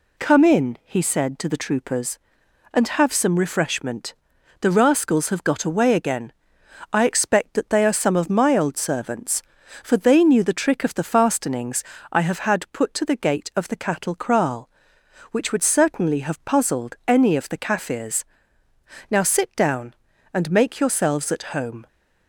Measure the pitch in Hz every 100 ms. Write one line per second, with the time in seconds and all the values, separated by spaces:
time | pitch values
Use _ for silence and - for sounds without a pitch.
0 | _ _ - 285 339 247 127 117 _ 190
1 | - 165 135 135 160 147 - 135 - 127
2 | 123 - _ _ _ _ _ - 226 -
3 | 285 - 190 175 185 - 156 - 135 117
4 | - _ _ _ _ _ 196 185 262 294
5 | - 156 - 180 - 143 - 170 247 196
6 | 151 127 117 _ _ _ _ - - 208
7 | 240 - - 208 - - - 214 214 214
8 | 202 185 165 196 277 247 147 - - 131
9 | 117 120 - - _ _ _ - - 233
10 | 247 294 339 247 196 185 - 269 233 -
11 | 170 226 226 - 151 127 120 - - -
12 | - 170 170 185 - 202 - - 190 -
13 | 311 269 160 143 - - 175 - - 165
14 | - - - 233 160 120 - _ _ _
15 | _ - - 226 - 214 - - 311 -
16 | 170 147 135 160 - 277 - 131 120 -
17 | - 247 247 147 - 160 - 202 - 120
18 | 113 - - _ _ _ _ _ _ -
19 | - 202 190 - 381 - 170 131 120 _
20 | _ _ _ 185 156 190 254 - 269 -
21 | 165 147 - 165 - 151 120 113 113 _
22 | _ _